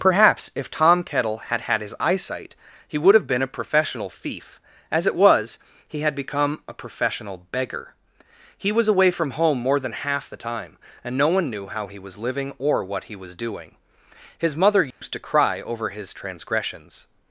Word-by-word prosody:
Perhaps, 190 +3 +6
if - - -6
Tom 170 +3 +5
Kettle 110 -9 -1 0.2
had 120 - +1
had 110 -2 0
his 105 - -8
eyesight 180 +2 -2 0.3
he - - -3
would 180 +7 +7
have 220 - +6
been 125 0 +1
a 135 - -5
professional 155 0 0
thief; - - -10 0.3
as - - +2
it - - +3
was, - - +5 0.3
he 150 - -7
had 150 -1 0
become 145 +2 -2
a - - -11
professional 95 -3 -4
beggar. 130 -1 -4 0.6
He 200 - 0
was 230 +1 +2
away 190 -3 +6
from 155 -6 -3
home 155 -5 +3
more 135 +4 +2
than 130 - -5
half 140 0 -3
the - - -13
time, 115 -2 -7 0.2
and 125 +2 -4
no 145 - +5
one 170 -4 +1
knew 100 -2 -7
how 110 0 -5
he 100 0 -13
was 95 0 -13
living 135 +5 -4
or 145 +3 +1
what 100 +1 -5
he 105 - -11
was 90 -2 -13
doing. 115 +3 -8 0.6
His 165 -3 -1
mother 200 +3 +6
used 130 -4 -10
to - - -7
cry - - +3
over 115 -2 -4
his 100 -2 -9
transgressions. - - -5
140 Hz, 190 wpm, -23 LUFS, 110-165 Hz, 0.6 s, would